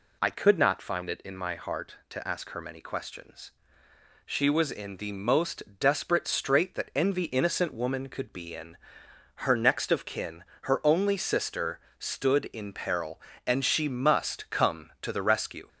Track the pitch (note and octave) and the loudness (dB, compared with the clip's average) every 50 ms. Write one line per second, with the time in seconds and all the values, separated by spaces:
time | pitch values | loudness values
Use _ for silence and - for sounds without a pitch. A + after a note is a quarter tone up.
0 | _ _ _ _ - G2+ - - - G3+ G3+ E3 C#3+ G2 F#2 - - - G2 F2+ | _ _ _ _ -2 -2 -2 4 6 6 6 6 4 2 2 0 -4 -6 -4 -4
1 | F2+ F2 F2 - - G2 F#2+ F#2+ F#2 F2 E2+ - - F2 E2 E2 F2 - - - | -2 -4 -6 -6 -6 -10 -8 -6 -4 -6 -6 -6 -4 -4 -4 -4 -6 -10 -16 -20
2 | _ _ - - - G2 F2+ - - - - F2 E2 D#2+ D#2+ D#2+ - - - F2 | _ _ -10 -8 -6 -6 -6 -6 -8 -10 -10 -10 -10 -10 -14 -14 -10 -8 -8 -8
3 | - - - - - - - - - - _ _ _ _ _ _ _ _ _ _ | -8 -8 -14 -14 -18 -18 -20 -18 -20 -20 _ _ _ _ _ _ _ _ _ _
4 | _ _ _ _ _ - - - C#3+ C#3+ D3 D#3+ D#3+ C3+ - G2+ G#2 G2+ G2 F2+ | _ _ _ _ _ -8 -2 2 2 4 4 4 0 0 -2 -8 -8 -8 -8 -6
5 | G#2+ G#2 G2+ G2 G2 A2+ C3 D3+ E3+ - - - - - - _ - C3+ D3+ - | -6 -6 -6 -2 2 4 4 4 4 0 -6 -8 -12 -16 -8 _ 2 2 2 2
6 | - - F3 E3+ - - - - - - C3+ C#3+ - - _ - - - _ C3+ | 0 0 0 2 2 0 -2 -2 2 4 4 4 4 2 _ -6 -6 -2 _ 2
7 | E3+ G3+ F#3 F3+ F3+ - - B2+ D3+ E3+ - - F3+ E3 - A2 A#2+ B2+ C3 C3 | 2 2 2 0 -2 0 0 2 2 2 2 0 -2 -2 0 -2 -2 -2 -2 -4
8 | C3+ C3 - - B2+ A2+ _ F#2 E2+ E2 E2 D#2+ E2 E2+ E2+ - - - - - | -6 -8 -6 -8 -8 -8 _ -12 -10 -8 -10 -10 -12 -12 -16 -20 -20 -20 -20 -20
9 | - - - - - _ _ - - C3+ B2+ A#2 A2+ B2+ D3 - - - E3+ C#3 | -20 -20 -20 -20 -20 _ _ -6 0 0 2 4 4 2 2 2 0 0 0 0
10 | - - - A2+ F#2+ E2+ D#2+ E2+ - _ - - - - C3+ - - D3+ D#3 F3+ | 0 -8 -6 -6 -6 -6 -8 -12 -18 _ -20 -12 0 0 0 4 6 4 4 6
11 | G3+ G3+ G3+ F#3+ - - - A2+ - - - F#2 E2+ E2 E2 - _ _ _ _ | 4 2 0 0 0 0 0 0 -2 -2 -4 -4 -4 -4 -4 -8 _ _ _ _
12 | - - - - - C3 C3+ C#3+ - - - A2+ G#2 G2+ F#2+ - - G2 F#2 F2 | -4 -4 -4 0 2 4 4 4 2 -2 -8 -8 -8 -8 -8 -6 -2 -2 0 0
13 | E2 D#2 D#2+ _ - - - - _ B2 B2 C3+ C3 - - - D#3 D3 B2+ B2 | -2 -4 -8 _ -16 -20 -20 -8 _ 0 0 0 2 0 0 0 -2 -2 -2 2
14 | C3 D3+ C#3 F2+ - - - - - _ - - C3+ G2+ E2 F#2+ D#2 - - _ | 4 4 4 4 2 -2 -6 -6 -10 _ 0 2 2 2 2 -4 -14 -18 -16 _
15 | - A#2+ G2+ G2+ F#2+ G#2 A2 - - - - D#2 - - _ _ | -8 -4 -4 0 4 4 4 4 2 -6 -6 -12 -14 -14 _ _